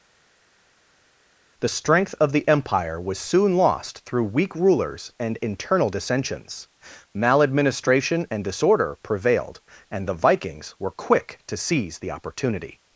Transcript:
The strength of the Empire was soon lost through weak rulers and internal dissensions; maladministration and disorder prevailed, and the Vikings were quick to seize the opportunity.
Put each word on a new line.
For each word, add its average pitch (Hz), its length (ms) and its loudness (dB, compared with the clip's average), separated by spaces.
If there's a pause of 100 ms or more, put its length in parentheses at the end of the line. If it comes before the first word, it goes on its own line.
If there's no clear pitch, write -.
(1600)
The 120 100 0
strength 175 520 2
of 143 120 4
the 147 160 2
Empire 92 520 0
was 95 200 -6
soon 190 360 2
lost 156 440 0
through 113 340 -2
weak 180 220 -2
rulers 147 640 0
and 113 160 -4
internal 120 520 0
dissensions; 101 840 -6 (440)
maladministration 135 1160 2
and 107 120 -4
disorder 98 600 0
prevailed, 101 580 0 (300)
and 98 180 -6
the 92 80 -4
Vikings 82 640 0
were 95 120 -4
quick - 560 -2
to 104 100 -8
seize 113 400 -4
the 90 140 -8
opportunity. 82 680 -6 (160)